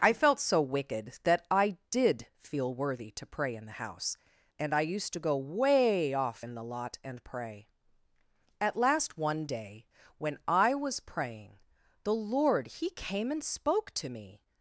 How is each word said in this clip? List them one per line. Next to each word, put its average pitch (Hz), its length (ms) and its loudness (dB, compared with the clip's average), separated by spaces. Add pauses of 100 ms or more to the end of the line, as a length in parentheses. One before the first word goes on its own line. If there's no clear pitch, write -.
I 214 100 6
felt 285 260 4
so 165 240 2
wicked 131 600 -4
that 175 280 4
I 196 260 4 (140)
did 226 440 2
feel 131 380 -4
worthy 123 380 -4
to - 140 -14
pray 135 300 -4
in 110 120 -12
the 107 60 -16
house, - 440 -8 (420)
and 147 160 0
I 151 60 4
used 175 320 -2
to 170 80 -8
go 151 160 2
way 196 800 4
off 127 320 -2
in 120 100 -10
the 117 100 -8
lot 120 400 -8
and 123 200 -12
pray. 113 440 -10 (920)
At 208 140 0
last, 269 420 2
one 156 300 0
day, 110 400 -8 (320)
when 151 180 -4 (100)
I 196 280 4
was 277 240 -4
praying, 110 540 -8 (500)
the 208 100 0
Lord 226 540 2
he - 240 -6
came 214 400 -4
and 302 120 -4
spoke - 520 -2
to 143 140 -6
me." 107 340 -14 (180)